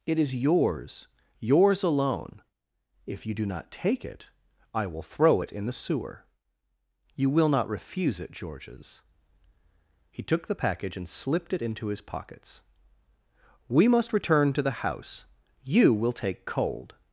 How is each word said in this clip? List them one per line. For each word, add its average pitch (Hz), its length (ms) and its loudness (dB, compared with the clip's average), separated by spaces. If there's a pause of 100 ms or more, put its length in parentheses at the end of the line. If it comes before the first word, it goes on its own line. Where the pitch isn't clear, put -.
It 160 120 0
is 143 160 2
yours, 123 720 0 (320)
yours 185 440 4
alone. 139 580 0 (640)
If - 200 -10
you 110 80 -4
do 104 120 -2
not 92 260 -6
take - 320 -2
it, - 260 -14 (440)
I 107 140 0
will 82 160 -6
throw 151 380 4
it - 140 -6
in 104 140 -6
the 123 60 -4
sewer. - 520 -6 (880)
You 135 160 0
will 156 180 4
not 131 200 2
refuse 107 520 -2
it, - 100 -8
Georges!" - 720 -12 (1080)
He - 120 -10
took - 240 -2
the 202 80 -4
package 95 420 -4
and 92 120 -8
slipped - 440 -4
it 175 100 -4
into 113 260 -4
his 104 120 -4
pockets - 600 -14 (1040)
"We 160 200 6
must 240 240 2
return 151 400 2
to 139 100 -2
the 131 200 -4
house; - 420 -8 (380)
you 151 300 6
will 113 200 2
take - 320 -6
cold." 78 500 -4 (180)